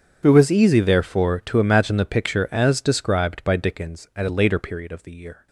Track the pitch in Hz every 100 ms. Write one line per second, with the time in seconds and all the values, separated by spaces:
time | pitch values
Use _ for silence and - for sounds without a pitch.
0 | _ _ 151 143 139 190 214 127 95 92
1 | - 95 90 87 - 117 104 107 107 104
2 | 95 117 - 104 95 110 127 135 - 131
3 | - 92 87 - - 92 92 - 85 82
4 | - - 95 92 104 90 - 87 85 85
5 | - 87 85 82 _